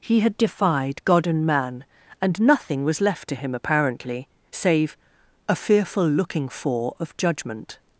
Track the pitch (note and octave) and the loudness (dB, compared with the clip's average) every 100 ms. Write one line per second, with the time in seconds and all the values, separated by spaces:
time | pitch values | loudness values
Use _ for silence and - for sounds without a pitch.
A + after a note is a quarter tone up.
0 | - A3+ A3 - A3 - F#3+ C#3 C3+ C3+ | 2 2 2 0 -2 2 0 2 -2 -4
1 | - F3 E3+ D#3+ D#3+ C#3+ B2+ B2+ - _ | 2 2 4 0 2 0 -2 -8 -16 _
2 | _ - F#3+ F3+ A#3 D4 - C#3 C#3 D#3+ | _ -4 -2 2 4 4 2 -2 0 0
3 | G3+ - - A2+ C3+ B2 - D3+ C#3+ A#2+ | -2 -2 -8 -8 -6 -6 0 2 2 -2
4 | B2+ B2 - _ _ - F#3+ D#3+ D#3 - | -8 -8 -10 _ _ -4 0 2 0 -6
5 | _ _ _ _ - F3 - G#3 G3 - | _ _ _ _ -4 -4 2 2 2 0
6 | E3+ D3 F3+ E3 C3 - D3 A#2+ A#2 - | 2 0 0 -4 -6 -6 -4 -2 -4 -6
7 | - - F3 D3+ A#2 A2 G2+ - _ | -10 -2 -2 -2 -8 -10 -12 -20 _